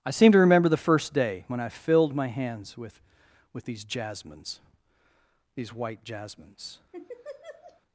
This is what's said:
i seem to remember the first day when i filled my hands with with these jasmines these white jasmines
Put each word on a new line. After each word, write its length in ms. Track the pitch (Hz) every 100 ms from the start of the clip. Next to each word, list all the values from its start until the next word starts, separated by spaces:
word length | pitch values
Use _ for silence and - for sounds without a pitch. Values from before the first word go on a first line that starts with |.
i 60 | -
seem 220 | - 226
to 80 | 202
remember 280 | 180 175 170
the 100 | 156
first 360 | - 156 -
day 320 | 143 117 92 -
when 120 | 123
i 100 | 117
filled 460 | - - 165 156
my 120 | 139 131
hands 500 | 113 127 113 98 -
with 240 | 113 _ _ _ _ _ _
with 120 | 127
these 180 | - 110
jasmines 760 | 107 127 110 104 76 76 - - _ _ _ _ _ _ _ _ _
these 180 | - 110
white 300 | 113 117 110
jasmines 760 | - 107 104 - 80 101 - - _ 359 - 466 587 - 659 - 719 _ _